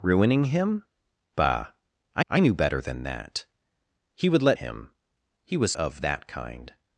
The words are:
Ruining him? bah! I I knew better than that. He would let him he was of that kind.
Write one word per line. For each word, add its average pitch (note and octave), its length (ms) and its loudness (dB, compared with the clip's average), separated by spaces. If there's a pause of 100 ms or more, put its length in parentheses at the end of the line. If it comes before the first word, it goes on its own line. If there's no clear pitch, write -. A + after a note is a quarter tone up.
Ruining G#2+ 440 4
him? F#3+ 380 -2 (520)
bah! B1+ 320 0 (480)
I F#2+ 140 -2
I E3 100 2
knew C#3 160 4
better C#2+ 260 0
than B1+ 220 -8
that. A#1 420 -10 (680)
He F3+ 140 0
would D#3+ 140 2
let C3+ 160 4
him A1+ 400 -8 (600)
he F3+ 40 -2
was A2+ 200 0
of D2+ 260 -4
that D2 260 -4
kind. A#1+ 460 -12 (240)